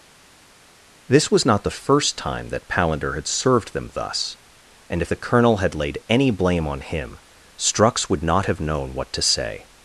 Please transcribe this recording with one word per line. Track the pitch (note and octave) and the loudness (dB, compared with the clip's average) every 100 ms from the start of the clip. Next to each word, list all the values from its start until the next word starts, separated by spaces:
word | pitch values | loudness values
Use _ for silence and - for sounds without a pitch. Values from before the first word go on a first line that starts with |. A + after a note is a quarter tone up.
| _ - - _ - - - - - - - | _ -20 -20 _ -20 -20 -20 -20 -20 -20 4
This | C3+ - | 4 6
was | G3 | 2
not | C3+ G2+ | 4 2
the | - | 0
first | - - C#3+ - - | -4 2 2 2 -4
time | - B1+ A#1+ | -6 -6 -8
that | - - | -10 -4
Palander | - E2+ D2+ C#2+ | 0 2 0 -4
had | D2+ - | -6 -6
served | - C3 B2 - | -2 2 2 0
them | - A#1+ | -10 -8
thus, | - G#1 - - - - - - - _ | -8 -6 -6 -8 -12 -20 -20 -20 -20 _
and | F2 | -4
if | E2 | -4
the | E2+ | -4
Colonel | - B2 A#2+ G#2 | 2 4 4 4
had | F2+ D#2+ | 0 -2
laid | D2 - - | -4 -6 0
any | A#2 C3+ | 2 2
blame | F#2 F2+ F2 D2+ | 2 2 2 -2
on | C#2 | -6
him, | - D#2+ A#1+ - - - - - | -6 -8 -8 -14 -20 -20 -20 -6
Strux | - - G#2+ - - | -2 2 2 2 -4
would | F2 | -2
not | D#2+ F2+ G2 | 0 0 0
have | E2 | -4
known | D#2 D#2 C2 | -2 -4 -4
what | C2 C2+ | -8 -8
to | - | -4
say. | - - B1 - - - | -2 -2 -4 -10 -18 -20